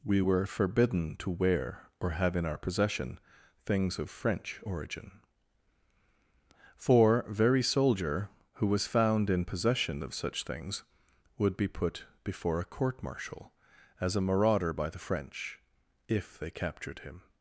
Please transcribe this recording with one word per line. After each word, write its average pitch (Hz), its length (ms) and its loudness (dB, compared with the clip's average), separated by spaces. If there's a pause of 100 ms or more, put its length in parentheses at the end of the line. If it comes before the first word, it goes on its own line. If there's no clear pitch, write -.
We 98 180 4
were 92 260 4
forbidden 98 720 0
to - 120 -6
wear 87 520 0 (180)
or 90 120 -2
have 90 240 0
in 85 100 0
our 76 120 -4
possession 90 640 -4 (460)
things 95 340 0
of 76 100 -6
French - 540 -4
origin; - 580 -8 (1500)
for, 117 540 6
very 117 340 4
soldier 98 680 0 (260)
who 107 120 2
was 101 200 2
found 110 420 2
in 90 160 2
possession 90 580 -2
of 65 120 -10
such - 280 -6
things 78 400 -8 (560)
would 98 180 2
be 101 100 0
put - 380 -4 (200)
before 85 360 -2
a 87 40 -6
court - 380 -4
martial - 500 -12 (480)
as 95 140 0
a 101 60 2
marauder 95 520 4
by 78 160 -2
the 85 100 -10
French - 600 -6 (480)
if - 300 -4
they 82 120 -6
captured - 500 -8
him. 73 220 -14 (180)